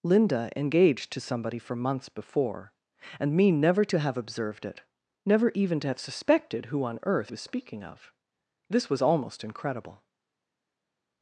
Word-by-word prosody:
Linda 175 Hz, -, +4 dB
engaged 155 Hz, +6 st, +4 dB
to -, -, -5 dB
somebody 120 Hz, -2 st, -5 dB
for 125 Hz, +2 st, -8 dB
months 130 Hz, +2 st, -3 dB
before, 115 Hz, 0 st, -4 dB, 0.5 s
and 145 Hz, +2 st, 0 dB
me 195 Hz, +2 st, +7 dB
never 175 Hz, +6 st, +4 dB
to 185 Hz, -3 st, +1 dB
have 140 Hz, -4 st, -2 dB
observed 115 Hz, -2 st, -6 dB
it! -, -, -11 dB, 0.4 s
Never 220 Hz, +3 st, +5 dB
even 190 Hz, -5 st, +1 dB
to 145 Hz, -, -4 dB
have 130 Hz, -, -3 dB
suspected 310 Hz, +1 st, 0 dB
who 145 Hz, -2 st, -3 dB
on 115 Hz, -2 st, -5 dB
earth 195 Hz, 0 st, -1 dB
was -, -, -11 dB
speaking 255 Hz, +1 st, -9 dB
of! -, -, -17 dB, 0.6 s
This 240 Hz, +1 st, +1 dB
was 140 Hz, -2 st, -1 dB
almost 160 Hz, -5 st, +1 dB
incredible. 110 Hz, -1 st, -8 dB
145 Hz, 155 wpm, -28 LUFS, 120-195 Hz, 0.6 s, me